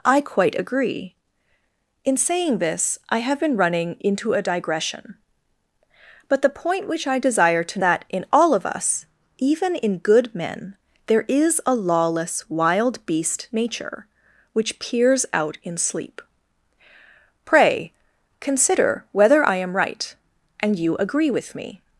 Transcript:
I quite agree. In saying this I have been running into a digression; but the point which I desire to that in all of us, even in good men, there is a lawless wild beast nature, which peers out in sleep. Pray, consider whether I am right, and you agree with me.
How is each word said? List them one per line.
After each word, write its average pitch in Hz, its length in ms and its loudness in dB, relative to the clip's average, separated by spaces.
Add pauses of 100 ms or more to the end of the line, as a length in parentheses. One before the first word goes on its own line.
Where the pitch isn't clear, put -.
I 269 180 4
quite 190 360 0
agree. 208 580 -4 (880)
In 269 140 0
saying 339 400 0
this 170 400 -2 (120)
I 233 100 0
have 277 200 -2
been 302 180 0
running 170 420 0
into 202 340 -2
a 202 80 0
digression; 175 760 -6 (1120)
but 277 140 2
the 277 160 0
point - 300 -4
which 220 180 -4
I 262 140 -2
desire 175 460 2
to - 140 -8
that 180 300 2
in 190 240 -6
all 311 220 6
of 196 120 0
us, - 400 -4 (320)
even 320 380 0
in 202 220 -2
good 220 360 0
men, 175 400 -8 (320)
there 220 220 2
is 302 360 2
a 262 120 2
lawless 165 720 0
wild 175 560 0
beast - 460 -4
nature, - 560 -6 (460)
which 220 260 -2
peers 254 520 2
out 156 320 -4
in 170 140 -8
sleep. - 420 -6 (1300)
Pray, 202 480 4 (460)
consider - 720 0
whether 226 340 6
I 185 120 2
am 185 200 -4
right, - 380 -4 (440)
and 208 200 0
you 165 180 0
agree 285 320 -2
with 185 260 -4
me. - 280 -14 (160)